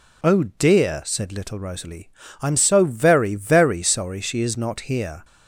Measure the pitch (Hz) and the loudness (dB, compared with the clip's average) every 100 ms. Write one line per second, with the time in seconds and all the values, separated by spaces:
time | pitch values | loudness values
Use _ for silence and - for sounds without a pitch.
0 | _ _ 160 190 110 _ 147 196 107 76 | _ _ 2 2 0 _ 4 4 2 -4
1 | - - 95 98 95 104 95 87 85 82 | -8 -8 -6 -8 -8 -10 -10 -10 -12 -16
2 | - _ - - 139 151 - 196 175 110 | -18 _ -20 -8 -4 0 4 4 2 2
3 | 156 160 104 101 101 160 160 87 87 - | 4 4 2 -4 2 4 4 0 -2 -2
4 | 92 95 - 120 117 113 113 110 - 131 | -4 -8 -6 -4 -4 -4 -6 -8 -6 -4
5 | 95 80 - _ | -6 -10 -20 _